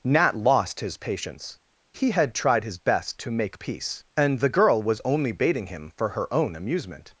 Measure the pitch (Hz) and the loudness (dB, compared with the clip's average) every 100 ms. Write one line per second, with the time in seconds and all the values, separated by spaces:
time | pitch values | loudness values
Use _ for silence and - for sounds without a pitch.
0 | 127 151 143 110 110 131 92 - 101 - | 2 4 4 2 4 4 2 -6 -8 -6
1 | - 98 - 69 - - _ _ _ - | -6 -6 -6 -10 -16 -18 _ _ _ -2
2 | 262 180 143 - 139 117 107 87 - 98 | 0 2 0 0 2 2 0 -2 0 0
3 | - - 127 113 104 - - 85 - - | -2 -10 -6 -2 -4 -4 -8 -8 -8 -10
4 | _ - 143 131 131 165 214 113 107 107 | _ 0 2 2 2 4 4 4 2 0
5 | 127 151 135 98 135 143 95 85 78 - | 0 0 0 0 0 0 -6 -10 -12 -4
6 | 110 110 - 135 131 80 95 175 101 76 | -4 -2 -2 0 0 -4 -4 -4 -6 -14
7 | - _ | -18 _